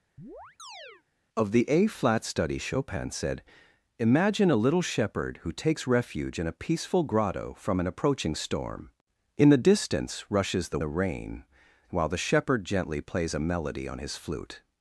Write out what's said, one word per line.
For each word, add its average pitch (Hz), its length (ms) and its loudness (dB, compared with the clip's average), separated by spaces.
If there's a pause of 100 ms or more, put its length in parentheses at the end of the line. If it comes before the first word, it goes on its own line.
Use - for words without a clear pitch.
(1400)
Of 104 160 0
the 120 160 4
A 175 180 2
flat 117 380 0
Study 71 320 -2
Chopin 69 520 -4
said: 67 320 -4 (600)
"Imagine 175 500 4
a 117 80 4
little 139 220 4
shepherd 87 640 -2
who 82 100 -4
takes - 340 -2
refuge 117 520 0
in 85 80 -2
a 80 40 -2
peaceful - 520 -2
grotto 98 500 -2
from 95 260 -2
an 87 80 0
approaching 90 480 0
storm. 58 560 -6 (460)
In 147 100 8
the 147 100 10
distance 117 720 2
rushes 98 380 0
the 76 120 -4
the 78 80 -2
rain, 67 560 -4 (480)
while 82 160 0
the 90 100 -2
shepherd 139 460 0
gently 82 380 -2
plays 85 340 -2
a 73 60 -2
melody 73 480 -2
on 65 100 -8
his 69 200 -8
flute." - 440 -10 (200)